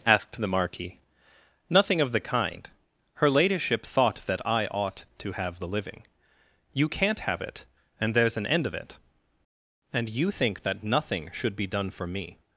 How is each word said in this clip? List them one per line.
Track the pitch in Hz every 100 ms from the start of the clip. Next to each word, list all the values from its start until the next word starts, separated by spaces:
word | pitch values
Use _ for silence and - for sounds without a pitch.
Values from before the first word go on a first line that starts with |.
asked | 117 107 - -
the | 101
Marquis. | 95 90 - 90 - _ _ _ _ _ _ _
"Nothing | 180 202 175
of | 135
the | 117
kind. | - 123 87 85 - _ _ _ _
Her | - 147
ladyship | 139 185 185 - 113
thought | - - 120 -
that | - 92
I | 107 113 104
ought | 101 98 - - -
to | 104
have | 95 90 85
the | 87
living." | 104 98 - - _ _ _ _ _ _
"You | 135 151
can't | - 202 214
have | - 87
it; | - - - _ _ _
and | 110
there's | 113 117 113
an | 101
end | 165 123
of |
it." | - - - _ _ _ _ _ _ _ _ _
"And | 127 113
you | 113 180
think | - 120 95
that | 98 98
nothing | 107 127 - 87 76
should | - 113 101
be | 98
done | 101 98
for | - 87
me?" | 95 104 - _